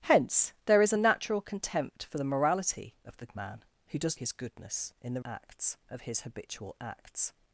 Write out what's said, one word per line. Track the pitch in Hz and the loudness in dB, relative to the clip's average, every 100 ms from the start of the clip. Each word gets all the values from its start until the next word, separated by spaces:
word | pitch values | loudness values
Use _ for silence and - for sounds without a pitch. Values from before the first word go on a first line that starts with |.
Hence | - 247 120 - - - | 8 6 6 2 2 -4
there | - 208 | 4 6
is | 208 | 6
a | 214 | 4
natural | 220 - - 208 | 4 2 0 -4
contempt | - 196 - 170 127 - - | -4 -6 -2 -2 -2 -10 -8
for | 151 | -4
the | |
morality | 135 139 147 185 - - - _ - | 0 2 4 2 -2 -6 -12 _ -20
of | - | -16
the" | 120 | -14
"man | 104 98 110 _ _ _ | -10 -10 -12 _ _ _
who | 147 | -4
does | 165 | -2
his | - 123 | -2 -6
goodness | - 123 - 127 - - _ | -6 -10 -10 -10 -8 -8 _
in | 123 | -6
the | 127 123 | -6 -6
acts | 113 - - - - _ | -12 -14 -6 -6 -6 _
of | - | -12
his | - 117 | -6 -8
habitual | 120 110 - - 98 - | -8 -12 -12 -12 -12 -10
acts. | 120 - - - - _ _ | -12 -12 -12 -6 -6 _ _